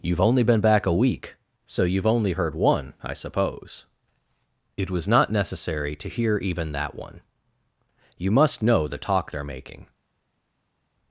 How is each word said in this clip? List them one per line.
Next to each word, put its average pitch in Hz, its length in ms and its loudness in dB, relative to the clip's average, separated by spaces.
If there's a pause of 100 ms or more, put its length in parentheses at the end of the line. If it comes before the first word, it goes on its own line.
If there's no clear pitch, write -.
"You've 87 180 0
only 120 220 4
been 110 180 4
back 107 260 4
a 87 80 2
week, 104 400 0 (320)
so - 160 -2
you've 92 240 2
only 110 240 2
heard 82 240 -2
one, 85 480 0
I 65 100 -6
suppose?" - 720 -6 (880)
"It 92 140 -2
was 87 180 -2
not 120 240 4
necessary 78 680 -2
to - 120 -8
hear 110 300 0
even 87 320 -2
that 71 240 -4
one. - 260 -12 (960)
You 95 140 -2
must 139 320 4
know 104 240 4
the 69 100 -6
talk - 340 -2
they're 73 140 -6
making. 69 440 -12 (1200)